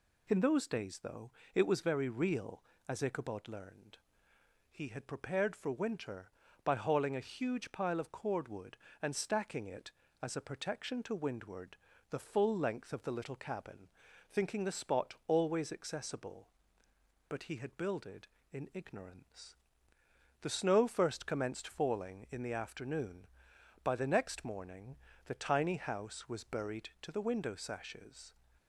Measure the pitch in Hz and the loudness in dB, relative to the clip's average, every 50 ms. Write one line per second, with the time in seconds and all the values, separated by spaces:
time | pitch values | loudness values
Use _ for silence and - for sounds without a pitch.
0 | _ _ _ _ _ - 214 185 196 277 320 285 - - - 113 104 95 - - | _ _ _ _ _ 4 4 6 8 6 6 4 4 2 0 0 0 -2 -8 -8
1 | - 92 - 113 110 127 _ - - - _ - 196 - 190 - - 170 156 139 | -8 -8 -8 -8 -12 -12 _ -20 -20 0 _ 4 6 6 4 2 4 2 2 2
2 | 135 127 113 117 160 196 165 117 98 - - - _ _ _ _ _ - 131 - | 2 0 2 2 2 2 2 0 -2 -4 -10 -12 _ _ _ _ _ -6 -2 0
3 | 143 131 - - 127 131 110 104 - - 107 101 92 95 95 101 101 104 - _ | 0 0 -2 -2 -4 -4 -4 -4 -6 -8 -10 -10 -10 -12 -18 -20 -20 -20 -20 _
4 | _ _ _ _ _ _ _ _ _ _ _ _ _ _ _ - 156 123 107 139 | _ _ _ _ _ _ _ _ _ _ _ _ _ _ _ -8 -8 -6 -6 -10
5 | - - - 104 - 120 185 190 196 214 175 - - 151 127 120 190 233 226 - | -8 -8 -8 -8 -4 0 4 4 4 4 2 -2 -2 -2 0 0 0 0 0 -4
6 | - - 101 92 92 - _ _ _ - - _ _ 156 143 113 104 151 151 147 | -6 -8 -8 -8 -10 -16 _ _ _ -20 -20 _ _ 2 2 4 4 4 4 6
7 | 139 139 135 131 - - - - 254 254 247 240 - - - - 196 180 170 165 | 4 2 0 -2 -4 -6 -6 -2 0 0 0 -2 -4 -8 -4 -2 0 2 2 0
8 | 156 - - - - 214 196 175 143 120 104 95 92 104 - _ - - - - | -2 -4 -8 -4 0 2 2 2 0 -2 -8 -10 -10 -12 -16 _ -20 -20 -8 -4
9 | - 147 139 - - - 214 214 202 - - 135 104 98 92 - - - _ _ | -2 -2 0 -2 2 2 2 2 2 0 -4 -4 -4 -4 -8 -10 -12 -14 _ _
10 | _ _ _ _ - 123 - 147 - - 143 - - 196 208 - - - 254 247 | _ _ _ _ -6 -4 -4 -4 -4 -6 -8 -4 -2 -4 -4 -4 -4 -4 -4 -4
11 | 220 - 226 175 151 143 123 113 104 104 92 92 92 90 - _ _ _ - - | -2 -2 -2 0 0 0 -2 -2 -6 -8 -8 -8 -8 -10 -14 _ _ _ -20 -20
12 | _ _ - 131 - - - 214 202 220 220 190 147 117 110 127 - - - 127 | _ _ -8 -8 -8 0 4 4 4 6 4 4 2 2 2 0 -6 -8 -8 -4
13 | - 143 123 117 117 - 131 - - - 127 101 - - 95 101 95 - _ _ | -2 -2 -2 -2 -4 -6 -8 -8 -4 -6 -6 -6 -6 -10 -16 -16 -20 -20 _ _
14 | - - - - - _ - 208 196 185 - 208 190 190 - - - - 143 127 | -20 -20 -20 -20 -20 _ 2 2 2 2 0 0 0 0 -2 -4 0 2 4 4
15 | - - - - _ - 160 165 165 156 165 165 151 - 165 - - - - 151 | 4 0 -8 -10 _ 4 6 6 6 4 2 0 0 -2 -6 -8 -8 -8 -6 -6
16 | - - - 120 - 98 95 95 98 _ _ _ _ _ _ _ _ _ _ _ | -6 -6 -8 -8 -8 -10 -12 -12 -18 _ _ _ _ _ _ _ _ _ _ _
17 | _ _ _ _ _ _ 147 135 - - 160 113 135 139 _ - 170 196 196 147 | _ _ _ _ _ _ -8 -8 -6 -6 -6 -6 -6 -10 _ -2 -2 -2 -2 -2
18 | - 98 98 101 - _ _ _ _ _ - 135 147 143 - 190 170 - - 101 | -4 -8 -12 -12 -16 _ _ _ _ _ -8 -8 -8 -8 -10 -12 -10 -10 -12 -10
19 | 92 92 92 92 - _ _ - - - - _ _ _ _ _ _ _ _ _ | -10 -12 -14 -18 -20 _ _ -18 -18 -18 -20 _ _ _ _ _ _ _ _ _
20 | _ _ _ _ _ _ _ _ - 151 - - - 185 190 208 240 233 - - | _ _ _ _ _ _ _ _ -6 -4 -2 2 4 8 8 8 8 6 4 4
21 | 180 151 - - - - 160 143 131 127 131 - - - - - 156 131 117 101 | 4 4 4 -2 -4 -2 0 2 2 0 0 -4 -10 -12 0 2 2 2 2 0
22 | 92 92 95 98 107 - - 127 123 120 117 113 110 - - - 131 127 151 160 | -2 -8 -10 -12 -12 -8 -6 -6 -4 -2 -2 -4 -4 -6 -8 -8 -4 -2 -2 -2
23 | 127 92 87 90 92 _ - - - - - - - - - - _ 131 127 117 | -2 -4 -6 -14 -18 _ -20 -20 -20 -20 -20 -20 -20 -20 -20 -2 _ 0 2 2
24 | 131 135 160 233 269 - - - - 120 104 98 90 90 92 95 101 120 143 - | 2 4 4 4 4 2 -10 -8 -6 -6 -6 -6 -8 -10 -12 -12 -12 -14 -16 -16
25 | - - - - _ - 123 _ - - 143 139 156 170 185 147 - - 117 101 | -20 -20 -20 -20 _ -8 -8 _ 2 4 4 4 4 2 0 -2 -2 -4 -4 -4
26 | 104 110 - - - - 120 107 - _ - 113 107 104 107 110 - - _ _ | -4 -8 -10 -12 -8 -6 -6 -8 -6 _ -2 -2 -2 -2 -4 -6 -8 -10 _ _
27 | - - 160 208 202 226 240 220 165 123 98 92 - - 107 - - - - - | -14 -6 -6 -2 0 0 0 0 -2 -2 -4 -4 -6 -6 -6 -8 -8 -12 -14 -14
28 | - - - - - - - _ _ _ _ _ _ | -16 -18 -18 -18 -18 -18 -20 _ _ _ _ _ _